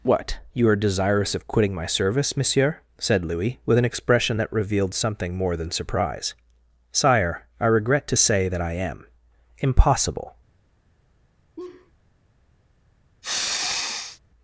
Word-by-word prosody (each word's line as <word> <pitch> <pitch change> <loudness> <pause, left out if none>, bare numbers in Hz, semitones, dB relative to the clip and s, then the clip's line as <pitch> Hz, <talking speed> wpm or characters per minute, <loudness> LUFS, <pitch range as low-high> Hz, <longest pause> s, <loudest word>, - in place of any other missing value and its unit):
"What, - - 0
you 120 -2 +3
are 105 - +4
desirous 100 0 +1
of - - -8
quitting 105 -4 +1
my 80 -2 -6
service, 100 +11 0
monsieur?" 135 +2 +2 0.2
said 95 -4 +1
Louis, 85 +10 -4
with 115 - +4
an 120 - +4
expression 120 -1 +1
that 110 - -3
revealed 100 -3 -1
something 105 -6 -3
more 90 -2 -2
than 80 +1 -8
surprise. - - -3 0.6
"Sire, - - +2
I - - -1
regret 115 +6 +2
to 130 - 0
say 95 -4 +5
that 90 -1 -4
I 85 -1 -4
am." 90 -3 -7 0.5
"Impossible!" 130 -2 +1
105 Hz, 120 wpm, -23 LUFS, 95-120 Hz, 0.6 s, say